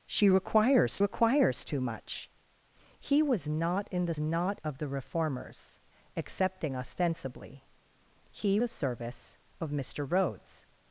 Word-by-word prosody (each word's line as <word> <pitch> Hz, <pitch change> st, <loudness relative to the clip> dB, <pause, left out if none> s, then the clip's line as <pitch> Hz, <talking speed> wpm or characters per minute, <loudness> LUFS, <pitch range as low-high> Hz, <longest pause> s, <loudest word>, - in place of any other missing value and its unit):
She 205 Hz, -, +5 dB
requires 215 Hz, +5 st, +5 dB
requires 225 Hz, -, +3 dB
too 140 Hz, -3 st, -2 dB
much. 120 Hz, -3 st, -5 dB, 0.7 s
He 290 Hz, +2 st, +3 dB
was 245 Hz, -, +1 dB
not 165 Hz, +6 st, 0 dB
in 180 Hz, -2 st, 0 dB
the 165 Hz, -, -1 dB
not 165 Hz, +6 st, 0 dB
of 150 Hz, -4 st, -4 dB
the 150 Hz, -, -3 dB
Reformers 140 Hz, +1 st, -4 dB, 0.4 s
excepting 185 Hz, -7 st, -1 dB
ostensibly; 135 Hz, -1 st, -4 dB, 0.7 s
he 200 Hz, 0 st, +1 dB
the 240 Hz, +2 st, +2 dB
service 120 Hz, -, -5 dB, 0.2 s
of 160 Hz, -3 st, -4 dB
Mister 145 Hz, 0 st, -3 dB
Rhodes. 165 Hz, -, -1 dB
165 Hz, 120 wpm, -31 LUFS, 135-195 Hz, 0.7 s, She